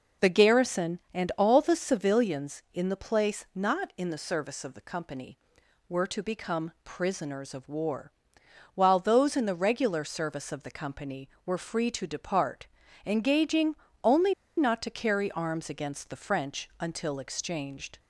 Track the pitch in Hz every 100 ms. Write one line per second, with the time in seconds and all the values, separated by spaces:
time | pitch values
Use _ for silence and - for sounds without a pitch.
0 | _ _ 190 175 208 240 247 - 170 175
1 | _ 180 180 - 208 262 302 330 - 220
2 | 196 220 226 147 143 - _ 170 185 190
3 | - 220 208 208 - 185 202 330 392 -
4 | 180 151 - 165 139 - 139 - - 180
5 | 165 131 127 - _ _ _ _ _ 175
6 | 185 - 196 220 - 165 165 _ - -
7 | 180 190 151 139 135 135 127 151 160 127
8 | - _ _ _ _ - - - 185 190
9 | 196 233 285 277 214 170 196 240 254 165
10 | 147 - 156 143 - 143 131 - 143 -
11 | 143 135 135 _ - 180 - 226 233 -
12 | 165 147 - 190 135 - - _ _ -
13 | - 214 214 294 311 320 311 302 _ _
14 | - 302 392 370 _ - 269 233 - -
15 | 226 202 202 - 165 160 - 147 147 139
16 | - - - 196 139 - - _ 170 -
17 | 165 139 127 - - 165 139 139 - -